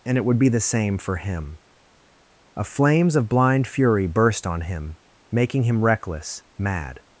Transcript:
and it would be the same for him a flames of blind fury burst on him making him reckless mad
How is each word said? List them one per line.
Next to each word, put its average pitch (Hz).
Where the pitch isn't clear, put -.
and 127
it 110
would 120
be 131
the 117
same 107
for 92
him 82
a -
flames 151
of 120
blind 127
fury 110
burst 107
on 85
him 80
making 123
him 117
reckless 98
mad 87